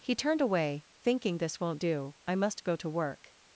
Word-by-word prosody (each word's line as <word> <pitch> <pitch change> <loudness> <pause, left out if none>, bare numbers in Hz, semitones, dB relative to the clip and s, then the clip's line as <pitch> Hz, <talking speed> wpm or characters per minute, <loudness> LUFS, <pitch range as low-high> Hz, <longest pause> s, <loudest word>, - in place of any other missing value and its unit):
He 250 - +1
turned 305 +3 +2
away, 155 - +2
thinking: 240 -7 +2
"This 170 -1 -2
won't 170 -4 -2
do. 145 -4 -1
I 180 - 0
must 200 +2 +1
go 175 - +1
to 165 0 -5
work." 155 -3 -4
170 Hz, 205 wpm, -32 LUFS, 155-210 Hz, -, turned